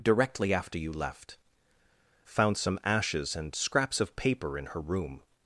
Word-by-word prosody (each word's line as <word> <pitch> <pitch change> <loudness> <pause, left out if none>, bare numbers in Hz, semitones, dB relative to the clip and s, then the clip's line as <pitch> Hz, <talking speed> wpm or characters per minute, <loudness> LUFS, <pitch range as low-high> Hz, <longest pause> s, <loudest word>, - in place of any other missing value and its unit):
"Directly 115 -3 +4
after 90 -1 -1
you 80 0 -5
left. 80 -1 -7 0.9
Found 105 -1 +3
some 95 +2 0
ashes 100 -9 +1
and 75 -3 -7
scraps 135 -1 +2
of - - -1
paper 125 - 0
in 70 - -8
her 85 - -7
room 80 -4 -4
95 Hz, 155 wpm, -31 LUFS, 80-110 Hz, 0.9 s, Directly